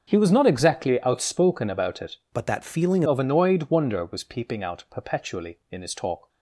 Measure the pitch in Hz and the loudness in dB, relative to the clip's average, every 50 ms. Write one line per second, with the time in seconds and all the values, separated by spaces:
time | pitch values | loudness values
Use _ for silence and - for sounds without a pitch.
0 | _ - - 208 214 180 196 262 285 247 151 117 143 165 - - - 131 127 120 | _ 2 4 4 6 6 6 6 6 4 4 6 4 2 2 2 0 0 0 2
1 | - 127 123 - - - - - 175 185 - - 117 104 95 95 92 90 87 - | 2 0 -2 0 -4 -6 0 2 2 2 2 0 -4 -4 -2 -2 -2 -4 -4 -8
2 | - - - _ _ _ _ 117 - - 107 - - - - 165 170 180 190 185 | -12 -12 -14 _ _ _ _ -6 -4 -4 -4 -4 -6 -8 -4 -2 0 2 2 2
3 | 156 135 139 123 131 131 143 165 180 185 190 180 147 - 160 165 151 127 104 90 | 2 2 2 0 0 2 2 2 4 4 2 0 0 0 0 0 0 0 -2 -4
4 | 85 85 - 92 - _ - 123 117 - 120 107 95 87 87 - - _ - - | -4 -6 -8 -12 -12 _ -8 -8 -6 -6 -6 -6 -6 -8 -8 -10 -14 _ -14 -14
5 | - - - 143 - - - 92 85 85 85 _ _ _ - 92 90 87 - - | -8 -6 -6 -6 -6 -8 -10 -8 -10 -10 -14 _ _ _ -14 -12 -12 -12 -10 -8
6 | - 92 85 - _ _ _ _ | -6 -6 -6 -8 _ _ _ _